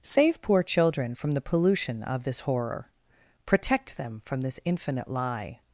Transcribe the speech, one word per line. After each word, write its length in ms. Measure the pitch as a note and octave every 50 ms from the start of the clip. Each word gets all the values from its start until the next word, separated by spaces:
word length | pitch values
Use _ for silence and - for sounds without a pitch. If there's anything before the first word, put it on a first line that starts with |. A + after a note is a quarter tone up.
| -
Save 380 | - - C4+ D4 D#4+ E4 -
poor 220 | - - G3+ F#3 F3
children 500 | - - F3+ E3 E3 D3 D3+ B2+ A#2+
from 200 | A#2+ - - D3+
the 100 | D3 C#3+
pollution 600 | - - - E3+ E3+ F#3+ G3 - - - A#2 A2
of 220 | A2 A2+ C3 B2+ B2+
this 180 | C3+ B2 -
horror. 480 | - - C3 B2 A#2+ A#2 - - - _ _ _ _ _ _ _ _ _ _ _ _
Protect 520 | - G3 G3 - - C4 C4 _ - -
them 240 | - C#3 A#2 A2 A2 _
from 180 | - C#3 C3
this 180 | C3 C3 - - _
infinite 460 | E3+ F3+ E3+ - - C3+ B2+ - -
lie. 500 | B2+ B2+ B2+ B2 A#2+ A2 G#2 D#2+ A#2+ _ _ _